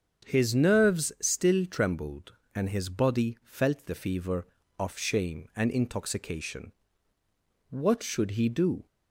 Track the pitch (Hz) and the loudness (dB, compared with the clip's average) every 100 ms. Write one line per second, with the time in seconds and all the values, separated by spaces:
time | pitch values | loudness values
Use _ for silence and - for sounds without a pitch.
0 | _ _ - 135 117 120 165 214 214 175 | _ _ 0 2 2 4 6 6 4 2
1 | 147 - - - 180 190 185 - 101 82 | -4 -4 -4 2 2 2 0 0 0 0
2 | 73 73 - _ _ 101 98 101 90 92 | -6 -10 -16 _ _ -4 -2 -2 -4 2
3 | 131 123 117 117 _ - 135 143 - 85 | 2 2 -2 -4 _ 0 0 0 -6 -6
4 | - 92 90 90 - _ _ - 95 - | -4 -4 -2 -4 -4 _ _ -8 -8 -4
5 | - 110 90 78 87 - 113 127 123 - | -2 -2 -2 -6 -12 -2 0 0 -2 -4
6 | - 101 - 80 - - - _ _ _ | -6 -8 -6 -8 -8 -12 -14 _ _ _
7 | _ _ _ _ _ _ _ 131 165 233 | _ _ _ _ _ _ _ -2 0 0
8 | - - 101 104 117 120 180 - - _ | -2 -2 0 2 0 2 0 0 -10 _
9 | _ | _